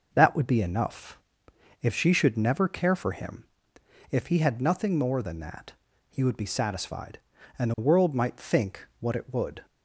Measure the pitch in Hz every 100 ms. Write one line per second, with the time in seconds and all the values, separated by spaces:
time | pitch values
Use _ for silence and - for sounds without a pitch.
0 | _ - 156 165 123 117 90 98 - -
1 | - - _ _ - _ _ _ 123 -
2 | 165 180 143 110 110 139 190 - 180 185
3 | - - - - - _ _ - _ -
4 | - 135 - 170 151 117 135 185 208 165
5 | 127 131 95 82 80 - - - _ _
6 | _ - 131 110 104 - 110 95 - 90
7 | - - _ _ - - 117 113 120 180
8 | 180 127 123 - - 160 98 - - _
9 | 117 113 - 127 82 - - _